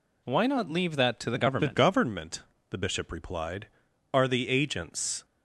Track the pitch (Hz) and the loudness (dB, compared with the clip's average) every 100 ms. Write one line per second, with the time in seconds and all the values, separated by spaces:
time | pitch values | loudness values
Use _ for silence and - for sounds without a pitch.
0 | _ _ - 139 247 277 180 165 180 147 | _ _ 0 2 2 0 -2 -2 -2 2
1 | 123 - - 113 120 131 143 107 151 226 | 2 2 -4 2 2 2 0 4 4 4
2 | 160 95 80 - _ _ _ 101 92 - | 0 -2 -8 -14 _ _ _ -6 -4 -4
3 | 85 85 - 87 80 95 107 _ _ _ | -6 -10 -8 -6 -6 -8 -12 _ _ _
4 | _ 135 131 127 117 131 - 95 82 - | _ 2 2 0 2 0 0 -4 -6 -6
5 | - - _ _ | -6 -6 _ _